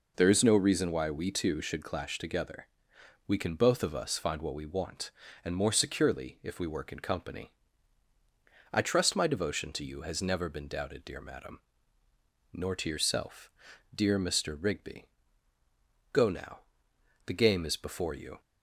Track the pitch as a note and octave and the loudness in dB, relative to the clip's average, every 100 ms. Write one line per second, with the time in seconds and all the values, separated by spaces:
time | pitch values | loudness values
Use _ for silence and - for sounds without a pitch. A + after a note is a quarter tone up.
0 | _ - F#2 G#2 A#2+ G#2+ G2 F2+ F2+ E2 | _ 4 6 8 8 8 6 4 2 0
1 | D#2 D2 F#2 - G2 D#2 - D#2+ - D#2 | -2 -2 -2 0 0 0 -4 -6 -6 -8
2 | D2 - E2 F2 D#2 - - _ _ - | -6 -8 -4 -4 -4 -10 -18 _ _ -20
3 | - _ - G2+ F#2 D#2+ A#2+ B2 E2+ D2 | -20 _ -4 -2 -2 4 4 4 -2 -4
4 | - - E2+ D#2 D#2 C#2 D#2 F#2+ F2 - | -6 -4 -2 -4 -6 -6 -4 -4 -4 -8
5 | - _ - - - F2+ G#2+ - - - | -14 _ -20 -10 -6 0 2 2 0 2
6 | D3+ E2 B1+ - F2 - E2+ D2+ C2+ - | 2 2 -8 -10 -12 -6 -6 -4 -8 -10
7 | - F2+ - - - _ _ _ _ _ | -4 -4 -4 -12 -14 _ _ _ _ _
8 | _ _ _ _ _ - _ A2+ - E3+ | _ _ _ _ _ -20 _ -2 2 2
9 | F3+ G3 E3+ A#2 D#2+ - D2+ - C#2 C#2 | 2 2 0 0 -2 -4 -6 -8 -8 -8
10 | D#2 E2 F#2+ F2+ F2 D2+ C#2+ D2 C#2 C2 | -6 -4 -2 0 -2 -6 -6 -6 -6 -10
11 | - C#2 C2+ C2 - - _ _ _ _ | -12 -12 -12 -14 -14 -18 _ _ _ _
12 | _ _ _ _ _ E2+ F#2 F2+ D#2+ D#2 | _ _ _ _ _ -6 -4 -2 -4 0
13 | - A#1 - - - _ - - _ - | 0 0 -4 -16 -20 _ -20 -20 _ 2
14 | G2+ G2+ F2+ - - D2 G2 F2+ - - | 4 4 2 0 -2 -2 -2 -2 -8 -14
15 | - _ _ _ _ _ _ _ _ _ | -18 _ _ _ _ _ _ _ _ _
16 | _ C#3+ A2+ D#2 - - _ _ _ _ | _ 4 4 2 -10 -16 _ _ _ _
17 | _ _ - F2+ A2+ F#2+ D#2 - - - | _ _ -8 4 4 4 0 -4 -6 -4
18 | E2+ C#2 C2+ - _ _ | -4 -4 -12 -16 _ _